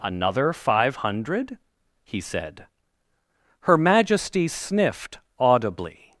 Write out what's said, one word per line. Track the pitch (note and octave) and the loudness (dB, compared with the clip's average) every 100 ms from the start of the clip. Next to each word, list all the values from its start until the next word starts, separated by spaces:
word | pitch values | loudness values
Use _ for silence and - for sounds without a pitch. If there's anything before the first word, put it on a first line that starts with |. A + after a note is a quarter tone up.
"Another | G2+ F2+ F#2 G2+ D3+ | -6 -2 0 0 -2
five | E3+ - G#2+ B2 - | -2 0 2 2 -2
hundred?" | G#2+ G#2 A2+ G3 C4 A#3+ _ _ _ _ | -4 -4 -4 -6 -6 -12 _ _ _ _
he | _ - | _ -10
said. | - F2 D#2+ - - _ _ _ _ _ _ _ _ _ | -6 -8 -8 -16 -20 _ _ _ _ _ _ _ _ _
Her | - E3 | 4 4
Majesty | E3+ G#3+ A3 G#3 - F#3 E3 | 6 4 4 -2 -2 -2 -2
sniffed | - - G3+ F3 - - - _ _ | -6 -4 0 0 -2 -16 -18 _ _
audibly. | B2+ B2 A2 F2 E2+ - - _ | 4 4 2 -6 -10 -12 -20 _